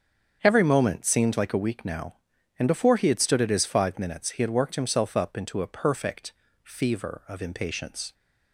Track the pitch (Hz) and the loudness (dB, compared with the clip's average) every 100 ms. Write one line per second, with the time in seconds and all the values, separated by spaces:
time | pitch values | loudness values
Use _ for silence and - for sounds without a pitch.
0 | _ _ _ _ 208 226 160 139 120 - | _ _ _ _ 4 6 6 4 4 0
1 | - 120 117 110 101 98 107 117 90 80 | -2 2 2 0 0 0 -2 -4 -8 -8
2 | 78 _ _ _ _ _ 127 165 247 233 | -10 _ _ _ _ _ 0 4 4 4
3 | 175 117 - 127 113 101 - 110 95 92 | 2 2 2 2 2 0 2 2 0 -2
4 | 92 82 - - 113 117 139 - 123 123 | -6 -6 -8 -4 -2 0 -2 -4 -2 -2
5 | 110 107 90 - 92 101 87 - 151 135 | 0 -2 -4 -6 -6 -6 -6 -2 -2 0
6 | - - - _ _ _ - - 127 110 | -6 -8 -18 _ _ _ -20 -4 -2 -2
7 | 82 - - 95 90 90 87 - 73 - | -6 -12 -14 -10 -10 -6 -6 -6 -12 -12
8 | - _ _ _ _ | -14 _ _ _ _